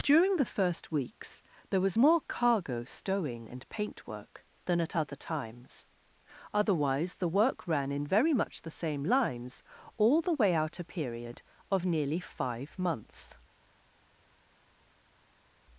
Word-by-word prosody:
During 355 +7 +6
the 275 - +3
first 180 -7 -1
weeks 145 -5 -4 0.3
there 190 -1 +2
was 195 +3 +2
more 310 +7 +7
cargo 195 - +1
stowing 135 - -3
and 125 +1 -11
paintwork 210 -1 -7 0.2
than 175 -1 +2
at 165 +2 -2
other 150 -4 -1
times, 125 -6 -7 0.7
otherwise 175 -6 +1
the 180 - 0
work 205 +8 +2
ran 140 -4 0
in 145 +1 -2
very 235 - +4
much 245 - 0
the 165 - -9
same 150 -4 -2
lines 140 - 0 0.3
all 235 +9 +5
the 335 -3 0
way 195 -6 +5
out 155 +2 -1
a 175 - -5
period 120 -8 -6 0.3
of 190 -2 +1
nearly 160 -1 +1
five 130 0 -5
months. 165 - -4
170 Hz, 135 wpm, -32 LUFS, 140-210 Hz, 0.7 s, more